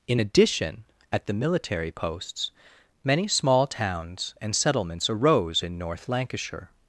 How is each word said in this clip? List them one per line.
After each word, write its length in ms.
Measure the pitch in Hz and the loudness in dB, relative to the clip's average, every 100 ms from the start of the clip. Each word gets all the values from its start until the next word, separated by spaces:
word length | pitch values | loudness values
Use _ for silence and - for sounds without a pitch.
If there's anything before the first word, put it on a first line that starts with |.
| - | 2
In 140 | 123 | 2
addition 640 | 101 175 220 - 80 113 - _ _ | 6 6 6 4 -4 -6 -18 _ _
at 140 | 107 - | -4 -2
the 80 | |
military 580 | 104 147 175 - 87 80 | -2 0 -2 -2 -4 -4
posts 600 | - 85 85 - - - _ - - _ _ | -4 -6 -6 -10 -8 -10 _ -20 -20 _ _
many 240 | 135 147 208 | 0 0 0
small 400 | - 139 127 139 | 0 4 4 4
towns 680 | - 101 87 82 92 - - | -2 -4 -4 -8 -10 -12 -8
and 140 | 107 107 | -4 0
settlements 540 | 156 131 87 82 - | 2 2 -2 -4 -4
arose 520 | 107 143 143 85 82 | 2 4 4 2 -2
in 160 | 87 87 | -4 -6
North 300 | 85 82 - | -6 -6 -4
Lancashire. 640 | 123 127 104 - 85 87 _ | -4 -2 -6 -8 -10 -14 _